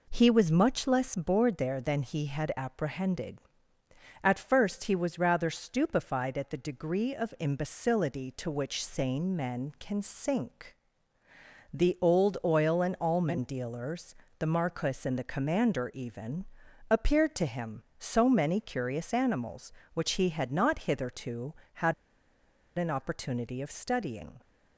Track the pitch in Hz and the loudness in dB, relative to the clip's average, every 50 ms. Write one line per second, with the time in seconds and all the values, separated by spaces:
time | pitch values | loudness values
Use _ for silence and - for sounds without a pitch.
0 | _ - - - 240 240 226 226 202 160 160 175 196 262 - - - 269 254 254 | _ -6 4 6 6 8 8 8 6 6 6 6 6 6 4 0 0 2 2 2
1 | 254 - - 185 156 - 180 208 240 247 185 - 135 127 135 135 120 151 147 143 | 2 0 -4 -4 0 2 2 4 4 2 2 0 -2 -2 -2 -2 -2 0 0 0
2 | 131 - - 151 147 143 135 151 156 135 - - 135 131 - - 156 147 - 170 | -2 -2 -4 -4 -4 -2 -2 -2 -2 -2 -2 -4 -6 -8 -6 -6 -6 -6 -4 -2
3 | 190 190 180 156 110 92 92 - _ _ _ _ _ _ _ _ _ _ - - | -2 -2 -2 -2 -4 -8 -10 -16 _ _ _ _ _ _ _ _ _ _ -20 -20
4 | - - - - - 190 196 - - - 262 269 226 185 - - - - 196 175 | -20 -20 -20 0 2 2 2 2 0 2 4 4 4 2 0 -6 -2 0 0 2
5 | 175 170 - 165 180 175 175 165 165 160 - - - - - 247 302 - - 170 | 0 -2 0 0 2 2 2 2 0 -2 -4 -6 -12 -6 -2 -2 -2 2 0 -2
6 | - - 139 127 127 135 123 143 139 _ - 131 - 156 135 - - 156 175 196 | -2 0 -2 -2 -2 -2 -4 -4 -6 _ -8 -8 -6 -8 -8 -8 -6 -4 -2 -2
7 | 226 254 277 - 233 - - _ 170 143 139 127 151 - - - - 240 233 214 | -2 -2 -2 -4 -6 -6 -6 _ -2 -2 -2 -2 -4 -6 -6 -2 0 2 2 2
8 | 175 139 - 139 131 131 - - - 170 147 143 139 - - - - - - - | 2 0 -2 -6 -10 -10 -10 -8 -6 -4 -2 -2 -4 -4 -4 -8 -6 -4 -2 -2
9 | 135 131 127 139 170 190 190 170 135 123 123 123 131 147 - _ - - 202 208 | 0 0 0 0 0 -2 -2 -2 -2 -2 -4 -4 -6 -8 -8 _ -10 -6 -6 -4
10 | 202 - - - - - 277 220 127 - _ _ - - _ _ _ _ _ _ | -4 -6 -8 -6 -2 -2 -2 -2 -2 -6 _ _ -20 -20 _ _ _ _ _ _
11 | _ _ _ _ _ _ - - - - - - - _ - 139 175 175 - - | _ _ _ _ _ _ -20 -20 -20 -20 -20 -20 -18 _ 0 2 4 4 4 4
12 | 185 170 175 180 196 208 185 - - 175 160 156 151 160 165 175 180 180 185 - | 4 4 6 6 4 2 2 0 0 2 4 4 4 4 2 2 2 0 0 -2
13 | 165 165 165 180 175 147 - 127 123 - 139 127 123 117 120 120 120 139 170 175 | 0 0 2 2 2 2 0 -2 -2 -4 -4 -6 -6 -6 -6 -6 -6 -6 -8 -8
14 | - - - - - _ _ _ 160 156 160 170 170 180 - - - 139 131 - | -10 -16 -18 -20 -20 _ _ _ -2 0 0 2 0 0 -2 -2 -4 -2 -2 -2
15 | - 135 127 123 123 - - 143 135 147 165 202 247 233 190 127 123 - - 135 | -2 -2 -2 -2 -4 -4 -4 -2 0 0 2 2 2 2 2 0 -4 -6 -6 -8
16 | 127 120 - - 107 113 139 180 196 - - - - - - - - - - - | -10 -10 -8 -10 -8 -6 -6 -8 -8 -10 -16 -20 -20 -20 -20 -20 0 0 0 4
17 | - - 285 302 311 302 - - 175 127 113 135 117 110 107 110 - _ _ - | 4 4 4 4 4 2 0 -2 -2 -2 -2 -6 -8 -8 -10 -12 -16 _ _ -14
18 | - - - 226 233 262 262 196 147 147 175 214 _ - - 135 123 123 135 156 | -10 0 2 4 6 6 6 4 4 2 0 -2 _ -4 -4 -2 -2 -2 -2 -4
19 | 165 - - 240 262 254 196 127 120 110 82 98 - - - - - _ - 165 | -4 -2 -2 0 2 0 0 -2 -4 -6 -10 -12 -16 -18 -20 -20 -20 _ -6 -4
20 | 160 - - - 185 180 156 160 135 120 135 175 214 294 320 - - - 147 - | -2 -2 0 2 0 0 2 -2 -4 -2 0 2 2 2 0 0 -2 -2 -2 -2
21 | 131 123 - - - 131 120 117 120 143 - - - _ _ - - - 135 _ | -2 -8 -8 -8 -8 -8 -6 -6 -8 -10 -12 -16 -20 _ _ 0 0 0 0 _
22 | _ _ _ _ _ _ _ _ _ _ _ _ _ _ _ 170 175 165 147 135 | _ _ _ _ _ _ _ _ _ _ _ _ _ _ _ -4 -2 -2 -2 -4
23 | - - 117 - - 147 127 120 120 - 127 127 139 147 - - - - 247 247 | -4 -6 -6 -6 -4 -4 -4 -4 -4 -6 -6 -8 -8 -8 -8 -10 -4 -4 -4 -2
24 | 208 123 113 101 76 67 - - _ _ _ _ _ _ _ | -2 -6 -8 -10 -12 -16 -18 -20 _ _ _ _ _ _ _